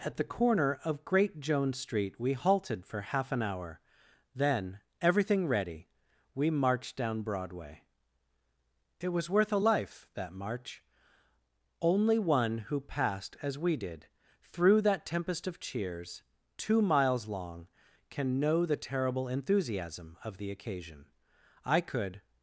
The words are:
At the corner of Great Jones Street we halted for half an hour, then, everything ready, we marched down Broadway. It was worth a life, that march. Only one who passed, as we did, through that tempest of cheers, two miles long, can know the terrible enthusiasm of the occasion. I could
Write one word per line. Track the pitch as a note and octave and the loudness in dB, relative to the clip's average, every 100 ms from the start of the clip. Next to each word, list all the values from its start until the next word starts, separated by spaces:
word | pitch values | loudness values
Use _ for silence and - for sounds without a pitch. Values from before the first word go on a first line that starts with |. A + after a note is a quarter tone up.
At | D#3+ - | -6 -4
the | |
corner | D3+ - A#3+ G#3 C#3+ C#3 | -4 2 2 4 2 0
of | D#3+ D3 | -4 -6
Great | - F#3 G3+ D#3 | 0 2 2 0
Jones | C#3+ C#3+ C#3 B2+ | 0 2 2 -2
Street | - A2 G2 - | -2 0 0 -2
we | B2 | -2
halted | C3 F#3 G3 - G2+ - | 0 2 2 0 -6 -6
for | G#2 | -10
half | G2 C#3 C3 | -4 -4 -2
an | B2+ | -2
hour, | G#2+ F#2 F2 E2 _ _ _ _ _ | -2 -4 -8 -12 _ _ _ _ _
then, | B2 C#3+ A#2+ F#2 G2 _ _ | -2 0 0 -2 -10 _ _
everything | F3 F#3 G3 G3+ E3+ | 2 2 2 2 2
ready, | A2 F2 E2 - _ _ _ _ | 0 0 -8 -16 _ _ _ _
we | C3 D#3 | -2 0
marched | D3+ C3 B2+ - | 2 2 2 -4
down | - A#2 A2 | -4 -2 -2
Broadway. | G#2+ G2 F#2 F2+ D2+ D2+ _ _ _ _ _ _ _ _ _ _ _ _ | -4 -4 -6 -10 -12 -16 _ _ _ _ _ _ _ _ _ _ _ _
It | F3+ | -2
was | F3 E3 | -2 2
worth | G3+ G#3+ | 2 4
a | G3+ | 4
life, | G#3+ F#3+ G2 - - | 4 4 0 -10 -12
that | - F2+ | -8 -8
march. | F#2+ G2+ B2 - - _ _ _ _ _ _ _ _ _ _ | -6 -4 -6 -8 -16 _ _ _ _ _ _ _ _ _ _
Only | E3+ G3 G#3+ A3+ | 2 4 4 2
one | F3+ C#3 A#2 A2+ | 4 2 2 -2
who | A2 C#3+ | -4 -6
passed, | C3+ D3 B2 G2 - - | -4 -2 -2 -2 -10 -8
as | C#3+ C3+ | -8 -2
we | F3 | -2
did, | D3 F#2+ D#2+ - _ _ _ | -2 -4 -10 -16 _ _ _
through | _ - F3+ G#3+ | _ 4 6 6
that | G3+ F#3+ | 4 0
tempest | - E3+ F3 E3+ F#3+ | -2 -4 -2 -4 -6
of | D#3+ | -8
cheers, | - A#2 F#2+ E2+ F2 - _ _ _ - | -8 -4 -4 -6 -10 -16 _ _ _ -10
two | - A3+ | 2 2
miles | G3+ D3 C3+ B2+ G#2 | 4 4 4 2 -2
long, | G2 F2 E2+ E2+ _ _ _ _ | -6 -6 -10 -14 _ _ _ _
can | - C3 C3 | -4 -2 0
know | D3 E3 | 2 2
the | E3+ C#3 | 0 -2
terrible | - C3+ C3 B2+ C3 | -2 -2 0 -2 -2
enthusiasm | C3 C3 G3+ C#3 G2+ E2+ E2+ D#2+ E2 | -4 2 0 2 -4 -6 -10 -14 -10
of | A2 F#2+ | -12 -6
the | G2 | -8
occasion. | G2+ A#2+ F#2 E2 D2+ C#2+ _ _ _ _ _ | -6 -6 -8 -8 -16 -20 _ _ _ _ _
I | - E3 | 0 0
could | F3 B2+ G2 F#2+ _ _ | 0 -2 -2 -6 _ _